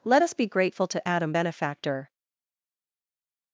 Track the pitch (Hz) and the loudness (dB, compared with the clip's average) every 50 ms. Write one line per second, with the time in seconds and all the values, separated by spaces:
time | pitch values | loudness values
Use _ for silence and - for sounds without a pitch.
0 | _ 220 247 294 349 339 - - 240 196 - 190 185 180 - - 190 180 - 175 | _ 4 4 4 4 2 0 -2 -2 0 2 0 0 0 0 -2 -4 -2 -2 -4
1 | - 180 175 170 170 156 156 170 170 170 160 - 165 147 143 _ - 151 135 135 | -2 -2 -2 0 -2 0 0 0 -2 -2 -4 -4 -6 -6 -6 _ -6 -6 -4 -6
2 | 143 _ _ _ _ _ _ _ _ _ _ _ _ _ _ _ _ _ _ _ | -8 _ _ _ _ _ _ _ _ _ _ _ _ _ _ _ _ _ _ _
3 | _ _ _ _ _ _ _ _ _ _ | _ _ _ _ _ _ _ _ _ _